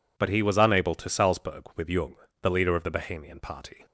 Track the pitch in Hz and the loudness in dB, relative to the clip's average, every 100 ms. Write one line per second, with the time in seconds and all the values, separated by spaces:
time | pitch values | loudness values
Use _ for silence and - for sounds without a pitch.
0 | _ _ 95 104 104 98 110 95 87 82 | _ _ 0 2 2 4 6 6 2 -4
1 | 90 - 98 90 92 - - - 80 90 | -6 2 2 2 -6 -12 -14 -10 -2 -2
2 | 78 - _ _ 95 92 90 85 82 82 | -4 -12 _ _ 0 2 2 0 -2 -6
3 | - 85 76 76 - 71 - - - | -6 -12 -12 -16 -14 -14 -16 -20 -20